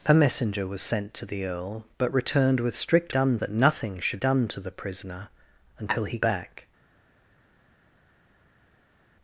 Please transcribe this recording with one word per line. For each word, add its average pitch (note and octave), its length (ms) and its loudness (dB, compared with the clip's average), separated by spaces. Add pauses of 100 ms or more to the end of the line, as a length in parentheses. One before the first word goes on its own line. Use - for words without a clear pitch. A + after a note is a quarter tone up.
A D3+ 80 6
messenger A2+ 500 2
was F#2+ 160 -4
sent G#2 320 -2
to - 140 -8
the G2 180 -4
Earl, F#2+ 400 -6 (140)
but B2 120 0
returned C3 480 2
with A#2+ 160 -2
strict - 380 2
done C3+ 320 2
that - 140 -4
nothing A2 480 2
should - 220 -6
done C3 320 2
to - 100 -6
the F#2 140 -8
prisoner F#2 560 -8 (500)
until G#2+ 240 -4
he G#2+ 160 -4
back. G2+ 480 -2 (2500)